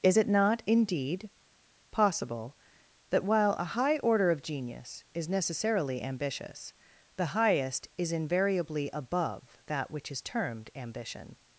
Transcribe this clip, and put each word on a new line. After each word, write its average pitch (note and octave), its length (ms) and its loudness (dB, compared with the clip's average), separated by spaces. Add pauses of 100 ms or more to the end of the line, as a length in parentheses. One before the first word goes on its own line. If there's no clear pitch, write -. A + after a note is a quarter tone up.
Is F#3 140 6
it G#3+ 140 6
not, G3+ 360 4
indeed, F#3+ 640 2 (600)
possible B2 640 0 (540)
that - 140 4
while G#3 340 4
a E3+ 140 -4
high C#4 260 2
order G3+ 320 4
of D#3 120 0
genius B2 600 -8 (120)
is D#3+ 140 -4
necessarily F3 720 0
ambitious, - 720 -6 (420)
the F3+ 100 0
highest D#3 720 0
is E3 160 -2
invariably D#3+ 800 0
above C#3 640 -4 (100)
that C#3+ 240 -4
which D3+ 200 -8
is C3+ 100 -8
termed A#2 540 -6
ambition? A#2+ 600 -10 (220)